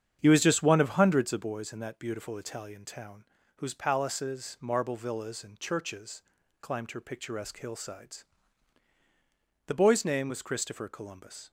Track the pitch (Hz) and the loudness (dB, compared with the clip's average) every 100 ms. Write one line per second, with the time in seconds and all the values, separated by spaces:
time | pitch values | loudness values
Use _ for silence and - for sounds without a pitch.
0 | _ _ 151 156 165 - 147 160 135 165 | _ _ 8 8 8 6 6 6 4 6
1 | 196 147 120 113 110 107 107 107 110 110 | 6 6 2 -4 -4 -8 -10 -8 -10 -8
2 | 117 110 - 107 - 120 107 104 101 - | -6 -6 -8 -10 -10 -12 -12 -14 -14 -14
3 | 107 104 _ _ _ _ 139 - 151 135 | -16 -18 _ _ _ _ -10 -4 0 0
4 | 135 - 135 131 - - 120 120 123 117 | 0 -4 -6 -6 -10 -12 -2 0 0 -4
5 | 120 113 107 113 104 104 - 170 - 101 | -4 -6 -6 -10 -16 -14 -4 -4 -4 -12
6 | 110 - _ _ _ _ - 123 117 120 | -14 -18 _ _ _ _ -6 -6 -6 -12
7 | - 131 - 110 104 - 123 113 - 95 | -10 -10 -8 -8 -8 -10 -10 -10 -12 -14
8 | - - _ _ _ _ _ _ _ _ | -16 -18 _ _ _ _ _ _ _ _
9 | _ _ _ _ _ _ - 139 202 233 | _ _ _ _ _ _ -8 4 6 6
10 | 170 139 135 127 - 123 - - 107 - | 2 0 -2 -6 -6 -6 -6 -8 -10 -10
11 | 101 95 95 - - | -14 -14 -18 -18 -18